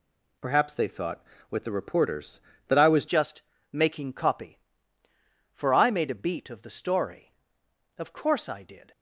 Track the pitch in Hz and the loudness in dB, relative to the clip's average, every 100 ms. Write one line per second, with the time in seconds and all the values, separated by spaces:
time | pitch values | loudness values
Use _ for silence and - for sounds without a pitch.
0 | _ _ _ _ 127 143 147 - 107 - | _ _ _ _ 0 0 0 -2 -4 -2
1 | 85 85 _ - _ 107 117 101 - 175 | -6 -6 _ -20 _ -6 -4 -6 -2 0
2 | 139 76 - - _ _ - 135 160 156 | 0 -2 -10 -20 _ _ 0 6 6 4
3 | - 170 147 - _ _ _ 147 156 156 | 2 0 0 -6 _ _ _ 0 0 0
4 | 139 - 156 - 92 _ _ _ _ _ | -10 -2 -2 -2 -12 _ _ _ _ _
5 | _ _ _ _ _ _ 139 131 240 196 | _ _ _ _ _ _ 2 4 4 2
6 | 143 107 170 170 - 110 113 - - 185 | -2 -4 -4 -6 -10 -14 -10 -8 -2 -2
7 | 107 90 _ _ _ _ _ _ _ - | -2 -8 _ _ _ _ _ _ _ -14
8 | 165 - 302 285 - 101 98 - - _ | -14 -4 -2 0 -2 -8 -14 -20 -20 _